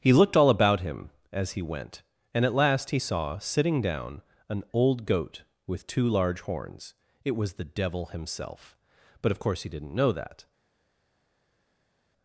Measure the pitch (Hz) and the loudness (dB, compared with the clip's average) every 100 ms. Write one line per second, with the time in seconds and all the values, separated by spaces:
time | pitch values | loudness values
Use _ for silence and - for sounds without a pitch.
0 | 131 127 196 170 143 101 104 101 87 62 | 8 6 6 6 6 6 4 4 -2 -8
1 | 50 _ _ 92 92 - 80 76 57 - | -12 _ _ -6 -4 -4 -6 -6 -8 -16
2 | _ _ _ 117 123 123 143 135 - 143 | _ _ _ 0 2 4 2 2 0 -4
3 | - 90 76 80 - - 160 151 98 73 | 0 -2 -2 -6 -2 0 2 2 0 -4
4 | 60 78 _ _ _ 104 - 117 131 123 | -8 -12 _ _ _ -8 -2 2 2 2
5 | 110 95 73 - _ _ - 90 - - | 0 -2 -2 -12 _ _ -8 -8 -4 0
6 | 120 101 92 87 - 80 50 50 - _ | 2 2 0 -2 -6 -8 -8 -14 -18 _
7 | _ _ 143 113 104 - 78 - 92 90 | _ _ -6 -2 -4 -6 -8 -4 -4 -4
8 | 82 85 78 - - - - _ _ _ | -8 -8 -8 -8 -10 -12 -20 _ _ _
9 | _ _ 113 98 110 90 - 76 73 90 | _ _ -2 -2 -2 -4 -8 -10 -8 -2
10 | 135 80 - - - _ _ _ _ _ | 0 0 -8 -16 -20 _ _ _ _ _
11 | _ _ _ _ _ _ _ _ _ _ | _ _ _ _ _ _ _ _ _ _
12 | _ _ | _ _